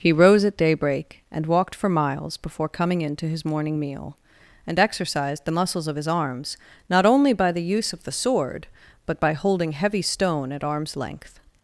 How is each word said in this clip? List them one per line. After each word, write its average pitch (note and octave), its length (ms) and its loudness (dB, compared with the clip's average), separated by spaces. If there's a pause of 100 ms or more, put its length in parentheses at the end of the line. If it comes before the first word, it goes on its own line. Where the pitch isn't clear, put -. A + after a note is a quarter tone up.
He E3+ 100 4
rose F#3+ 320 8
at G3+ 140 0
daybreak, D3+ 640 0 (100)
and D#3 140 -4
walked E3+ 300 0
for - 120 -2
miles D3+ 480 -2
before - 320 -6
coming F3 360 -2
in D3 140 -4
to E3 100 -6
his D#3+ 180 -6
morning D3+ 340 -2
meal; D3 380 -8 (500)
and E3 140 -2
exercised D3+ 640 0
the E3 80 -2
muscles E3+ 380 -2
of D3 80 -4
his D3+ 100 -4
arms, D3 480 -4 (340)
not F#3 160 4
only C4+ 280 6
by F3+ 180 2
the E3+ 100 -4
use G3+ 300 -2
of - 120 -14
the B2 100 -8
sword, G#3+ 540 -2 (380)
but D#3+ 140 -4
by D#3 140 2
holding F3 400 0
heavy G3 280 0
stone D3 520 -2
at C#3+ 100 -6
arm's D3+ 320 -4
length. - 460 -10 (220)